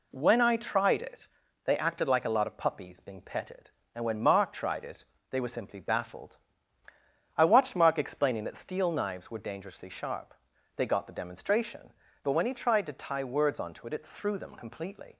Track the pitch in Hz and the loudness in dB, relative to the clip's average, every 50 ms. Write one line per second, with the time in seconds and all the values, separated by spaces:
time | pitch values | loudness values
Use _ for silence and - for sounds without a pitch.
0 | _ _ - 127 139 180 220 240 247 240 233 226 - - - 294 294 294 - 120 | _ _ -8 2 4 6 6 6 6 4 2 0 -2 0 0 4 4 4 4 2
1 | - - - - - _ _ _ _ _ _ _ _ - 147 143 151 165 - - | 0 -8 -12 -16 -20 _ _ _ _ _ _ _ _ 0 0 2 0 -4 -2 -2
2 | 160 139 131 127 - 120 113 110 107 101 - - - 147 - - 95 90 90 - | 2 2 2 2 2 0 0 2 0 0 -4 -2 -2 -2 -2 -2 -14 -14 -14 -16
3 | _ - 95 95 - - - 117 - - - - _ - _ _ _ _ _ 120 | _ -14 -14 -14 -14 -6 -6 -6 -6 -6 -14 -18 _ -20 _ _ _ _ _ -4
4 | 117 113 110 107 113 143 170 196 202 - - - - 95 80 78 - 71 82 - | -2 -2 -2 4 4 6 6 6 4 0 -4 -4 -2 -2 -2 -2 -6 -10 -12 -14
5 | - _ _ _ _ _ - 131 123 113 - 120 101 - - 98 92 - 110 117 | -18 _ _ _ _ _ -4 -4 -2 -2 -4 -6 -8 -8 -12 -10 -2 0 0 0
6 | 117 - - 62 64 - - _ _ _ _ _ _ _ _ _ _ - _ _ | 0 -4 -12 -14 -14 -16 -20 _ _ _ _ _ _ _ _ _ _ -20 _ _
7 | _ _ _ _ _ _ _ - 160 170 208 254 254 - - 180 170 160 160 - | _ _ _ _ _ _ _ 4 6 8 8 8 6 6 2 6 6 6 6 4
8 | 139 - - - 147 131 120 110 107 104 - - - - 185 185 190 175 165 139 | -4 -4 0 0 2 2 2 0 -2 -4 -8 -8 -12 -6 -2 0 0 0 0 0
9 | 107 98 92 92 - - 117 110 110 110 98 98 92 98 - - - 95 - - | -2 -2 -4 -8 -10 -8 -10 -6 -6 -6 -6 -6 -10 -12 -14 -14 -14 -12 -10 -8
10 | - 139 120 - - _ - _ _ _ _ _ _ _ _ - 127 113 117 98 | -6 -6 -6 -6 -8 _ -20 _ _ _ _ _ _ _ _ -4 0 2 2 0
11 | - - 87 98 90 90 90 - - - 202 233 226 - - - - - - _ | 0 -4 -8 -8 -8 -8 -10 -10 0 0 2 2 2 -2 -10 -14 -16 -20 -20 _
12 | _ _ _ _ _ 143 139 156 185 247 269 - - 240 226 214 185 160 135 - | _ _ _ _ _ 0 0 2 0 0 -4 -2 0 2 2 2 0 -2 -10 -10
13 | - - 139 139 139 127 127 147 151 147 139 - 95 85 85 - - 117 139 151 | -8 -6 -4 -4 -4 -2 0 2 2 2 0 -2 -8 -8 -8 -12 -8 -8 -8 -8
14 | - - - - - 208 208 175 - 71 67 - - 113 - - 160 190 202 - | -8 -12 -16 -6 -4 -4 -4 -4 -8 -12 -12 -12 -14 -14 -8 -8 -8 -8 -8 -12
15 | - - - | -16 -16 -16